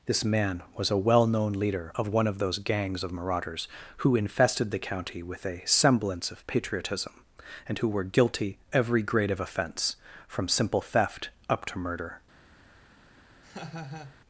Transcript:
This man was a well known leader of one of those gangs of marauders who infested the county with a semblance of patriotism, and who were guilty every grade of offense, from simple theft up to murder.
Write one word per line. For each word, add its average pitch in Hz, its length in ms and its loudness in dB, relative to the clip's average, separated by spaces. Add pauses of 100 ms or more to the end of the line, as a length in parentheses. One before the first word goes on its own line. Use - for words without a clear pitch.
This - 180 -2
man 101 380 0 (120)
was 101 140 -2
a 104 80 2
well 113 300 6
known 110 260 2
leader 95 420 -2
of 107 120 0
one 110 180 4
of 98 120 0
those 95 200 0
gangs 98 460 -2
of 90 80 -6
marauders 87 560 -4 (300)
who 131 180 4
infested 110 560 2
the 101 60 -2
county 92 440 -6
with 90 240 -10
a 90 200 -6
semblance 104 680 2
of - 140 -16
patriotism, - 760 -4 (440)
and 110 120 -4
who 120 80 0
were 101 160 0
guilty 107 560 2 (140)
every 117 300 2
grade 104 280 2
of 92 80 -2
offense, - 580 -4 (300)
from - 220 -4
simple 107 320 2
theft - 480 0 (180)
up - 200 0
to - 120 -8
murder. 87 420 -8 (2000)